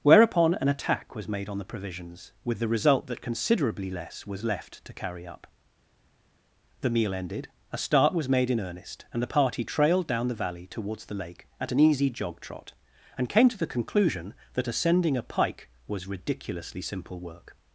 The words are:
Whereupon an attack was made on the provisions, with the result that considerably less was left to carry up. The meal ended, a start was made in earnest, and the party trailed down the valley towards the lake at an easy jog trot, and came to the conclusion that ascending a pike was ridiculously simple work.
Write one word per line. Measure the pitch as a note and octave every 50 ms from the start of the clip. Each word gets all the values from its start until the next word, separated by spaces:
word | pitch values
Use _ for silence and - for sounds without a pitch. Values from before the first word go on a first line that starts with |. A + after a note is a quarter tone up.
| _
Whereupon | C#3+ D#3 G3+ A#3 A3+ - F3 E3 D#3+ E3
an | - C3+
attack | C#3 C#3 C#3 - - D#3 - - _ -
was | A2 G2+
made | F2 G2+ G2+ G2+
on | G2+ G2+ G2
the | F#2+
provisions, | - - G#2 G2 F#2+ E2+ F2+ F2 E2+ F2 - - - _ _ _
with | A#2+ A#2
the | G2+ A#2
result | A2 A#2 G#2+ G#2 C#3+ C#3 - -
that | B2 B2 -
considerably | - B2 A#2 - - - A3+ F#3+ D3 A2+ F2+ - G2 F#2
less | F#2 F2 E2+ - - - -
was | G#2 G2+ G2 G#2
left | A2+ G2+ F2 - - - - _
to | - G#2+
carry | - - F#2 F2+ F2 F2
up. | F2 D#2+ - - - _ _ _ _ _ _ _ _ _ _ _ _ _ _ _ _ _ _ _ _ _ _ _ _ _ _
The | - B2
meal | A#2 A#2 A2 G2+
ended, | F#2+ F#2 F#2 E2+ F#2+ B2 C#3+ - _ _ _ _
a | - -
start | - - - C3+ C3+ D#3+ F3+
was | E3+ C#3+ B2+
made | C3 B2+ B2+ A#2+
in | B2 A2+
earnest, | G2 F2+ F2 F2 - - - - - _
and | - A#2+
the | B2 -
party | - D3+ C#3 B2 - - A2+
trailed | - - - C#3+ D#3 F3 F#3 F3
down | - B2 A#2 A#2+ B2
the | B2
valley | G#2 G#2 F2+ F2 F2 F2+ -
towards | - A#2 G2+ G2+ A2 G#2 -
the | - G#2+
lake | G2 F2 E2+ F2 - - _ _ _
at | C3 -
an | - C3+
easy | D3+ D#3 D3+ B2+ C#3 C#3
jog | A2+ - G2+ F2 E2+ -
trot, | - - - - - - _ _ _ _ _ _ _ - - -
and | B2+ -
came | - G#3 C4 A#3+
to | - -
the | E3+
conclusion | - - B2 A2 - - G#3 G#3 D#3 - F2+ E2+ G2 - - - _ -
that | - A#2+ B2+
ascending | A2+ - - E3+ E3+ F3+ E3+ D#3+ C#3
a | B2+ A#2
pike | - - - D#3+ F#2 F2 - - _ _ _ _ -
was | G#2 G2 F2+
ridiculously | F#2+ G2 F#2 - - C#3 C#3+ - - G2 F2 E2 - - F#2+
simple | F2+ - G#2 F#2+ F2 - F#2 F2+
work. | F2+ E2+ E2 F2 - - - _ _ _